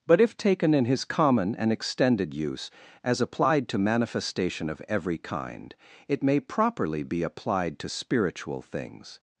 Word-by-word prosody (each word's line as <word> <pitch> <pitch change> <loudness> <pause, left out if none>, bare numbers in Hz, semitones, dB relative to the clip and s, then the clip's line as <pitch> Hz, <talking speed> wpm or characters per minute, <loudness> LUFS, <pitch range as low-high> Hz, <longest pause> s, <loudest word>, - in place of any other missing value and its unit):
But 170 - +7
if 230 0 +5
taken 185 -6 +3
in 140 -4 +4
his 130 +1 +1
common 140 -7 +3
and 110 0 +1
extended 110 - +1
use, 75 -3 -5 0.3
as 125 0 +1
applied 130 +1 +2
to - - -2
manifestation 100 -6 -1
of 80 - -8
every 95 -6 -1
kind, - - -9 0.4
it 140 - 0
may 140 +1 +3
properly 215 - -1
be 85 +5 -3
applied 85 -1 -3
to - - -7
spiritual 65 -3 -2
things. - - -11
110 Hz, 155 wpm, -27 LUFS, -, 0.4 s, But